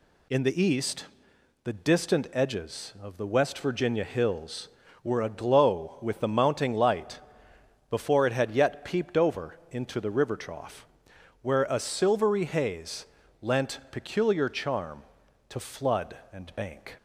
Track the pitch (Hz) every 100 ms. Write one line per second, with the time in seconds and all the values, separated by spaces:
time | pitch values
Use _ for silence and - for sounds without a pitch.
0 | _ _ _ 131 131 165 196 131 - -
1 | - _ _ _ _ _ - 107 143 170
2 | - 165 120 127 135 104 80 - - 98
3 | 101 90 101 117 139 - 143 123 123 113
4 | 95 127 117 85 78 - - _ - -
5 | 117 120 110 107 117 135 139 87 80 -
6 | 117 104 113 110 135 147 135 110 120 92
7 | - - - - - - _ _ _ 117
8 | - 143 135 117 117 113 143 - - 180
9 | 170 160 165 101 80 - - 123 127 123
10 | 104 110 139 104 - 82 - - - _
11 | _ - - _ 123 135 135 123 - -
12 | 185 214 214 202 170 165 123 85 80 -
13 | - _ _ _ 107 131 135 - - 127
14 | - - 226 185 131 - 143 120 82 71
15 | - _ _ _ _ 123 - - 135 107
16 | 82 - - 98 87 - 98 73 - -